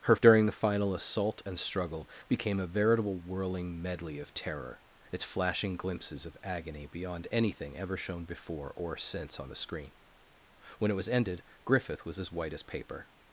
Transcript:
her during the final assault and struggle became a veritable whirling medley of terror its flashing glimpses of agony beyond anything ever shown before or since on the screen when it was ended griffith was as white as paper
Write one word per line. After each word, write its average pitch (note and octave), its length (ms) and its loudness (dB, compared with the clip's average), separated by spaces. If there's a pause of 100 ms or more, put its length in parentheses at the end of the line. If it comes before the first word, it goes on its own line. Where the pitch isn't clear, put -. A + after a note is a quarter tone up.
her A#2 160 8
during A2 260 10
the G#2 60 0
final G2+ 400 2
assault G#2 520 0
and F#2 140 -4
struggle E2 500 -2 (180)
became G#2 320 2
a F#2 80 0
veritable G#2 520 4
whirling F2+ 640 -2
medley E2+ 380 -4
of C#2+ 160 -10
terror C#2+ 480 -6 (300)
its - 100 -4
flashing F#2 540 0
glimpses F2 480 -4
of E2 180 -10
agony D#2+ 440 -6
beyond F2 440 -6
anything F#2+ 460 0
ever F#2 200 -4
shown E2+ 280 -6
before D#2 500 -8
or E2+ 220 -4
since - 420 -4
on C#2 100 -8
the C2 60 -10
screen D2 380 -6 (840)
when G#2 120 4
it G2 60 0
was G2 120 -2
ended G#2+ 340 0 (200)
griffith B2+ 420 2
was E2+ 140 -6
as F2 140 -6
white E2 200 -4
as - 100 -8
paper - 460 -8 (240)